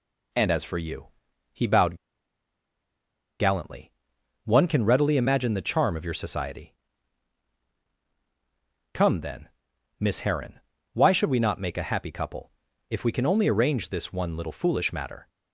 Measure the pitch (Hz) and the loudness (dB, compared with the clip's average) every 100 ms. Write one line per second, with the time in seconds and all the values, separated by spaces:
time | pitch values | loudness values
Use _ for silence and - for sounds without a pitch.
0 | _ _ _ 120 104 80 - 87 80 67 | _ _ _ -2 2 0 -2 -6 -6 -8
1 | - _ _ _ _ - 110 107 90 85 | -12 _ _ _ _ -4 2 4 2 -2
2 | _ _ _ _ _ _ _ _ _ _ | _ _ _ _ _ _ _ _ _ _
3 | _ _ _ _ 98 95 - - - _ | _ _ _ _ 2 2 -4 -14 -18 _
4 | _ _ _ _ - 117 175 139 107 131 | _ _ _ _ 4 4 6 2 4 4
5 | 147 143 120 135 123 101 - 165 123 82 | 4 2 2 2 0 -2 -2 0 0 0
6 | 85 82 82 80 69 60 - _ _ _ | -4 -4 -2 -4 -4 -8 -16 _ _ _
7 | _ _ _ _ _ _ _ _ _ _ | _ _ _ _ _ _ _ _ _ _
8 | _ _ _ _ _ _ _ _ _ - | _ _ _ _ _ _ _ _ _ 0
9 | 196 92 76 64 71 _ _ _ _ _ | 2 2 -4 -10 -16 _ _ _ _ _
10 | 104 - 104 80 - - _ _ _ 113 | 0 0 -2 -2 -6 -18 _ _ _ 2
11 | 147 185 180 123 113 95 92 87 82 107 | 4 4 0 2 0 0 -4 -4 -4 -4
12 | 80 - 76 - - _ _ _ _ 110 | -4 -8 -8 -8 -14 _ _ _ _ -4
13 | 120 117 131 208 180 101 135 131 - 90 | -2 0 0 2 2 2 2 0 -4 -6
14 | - 92 87 80 80 - 180 107 85 78 | -4 -4 -4 -4 -6 -4 -2 -2 -2 -6
15 | 67 50 _ _ _ | -8 -12 _ _ _